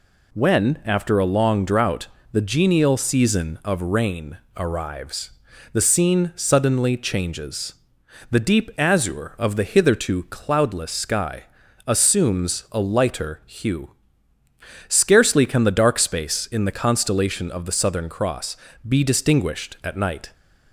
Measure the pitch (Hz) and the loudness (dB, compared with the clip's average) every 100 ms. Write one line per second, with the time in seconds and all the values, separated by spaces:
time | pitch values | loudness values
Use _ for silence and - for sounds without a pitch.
0 | _ _ _ 107 151 160 107 156 117 104 | _ _ _ -2 2 4 2 0 -2 -2
1 | - 104 92 101 113 107 92 104 113 71 | 2 2 2 2 2 2 0 2 0 -2
2 | - - _ 107 101 131 185 170 147 131 | -8 -20 _ -4 -2 0 2 4 2 2
3 | - 131 120 104 80 80 104 92 90 107 | 0 2 2 2 -2 -6 -6 -4 0 0
4 | 113 85 76 85 _ - 87 82 78 71 | -2 -6 -12 -16 _ -8 -6 -4 -6 -10
5 | 67 - - - _ - - 113 - - | -12 -12 -12 -20 _ -20 -4 0 2 2
6 | 175 180 175 - - 139 135 131 127 123 | 4 2 0 -4 2 2 4 0 0 -2
7 | - 101 87 76 73 - - - _ _ | -4 -4 -4 -8 -10 -10 -12 -14 _ _
8 | _ - - 120 113 220 220 - 156 185 | _ -20 -2 -2 2 0 0 -4 0 2
9 | 107 71 76 - 113 104 95 196 156 107 | 0 -6 -12 -4 -2 -2 2 4 4 2
10 | - 90 - - - 147 143 90 82 - | 0 -4 -4 -12 -2 0 0 -2 -8 -8
11 | - 110 78 64 - _ _ _ - 117 | -4 -4 -4 -8 -18 _ _ _ -2 2
12 | - 208 143 92 87 - - 110 98 110 | 2 4 2 2 -2 -6 -6 -4 0 2
13 | 127 - 78 78 _ - 117 82 67 _ | 0 -2 -10 -10 _ -8 -6 -6 -8 _
14 | _ _ _ _ _ _ - - - - | _ _ _ _ _ _ -20 -20 -2 0
15 | - 208 240 151 127 127 110 95 113 - | 6 6 6 4 2 4 2 4 2 2
16 | - 85 76 - - 113 98 - 120 120 | -2 -4 -4 -6 -4 -2 -2 0 0 0
17 | - 98 98 - 87 90 87 - 101 87 | 0 0 0 -2 -6 -6 -6 -2 -2 -2
18 | 82 - 98 67 - - - - 113 135 | -8 -4 -6 -4 -10 -12 -18 -18 -2 0
19 | 139 - - 147 82 - - - 87 92 | 2 0 2 2 0 -6 -12 -10 -10 -4
20 | 98 73 - _ _ _ _ | -4 -4 -12 _ _ _ _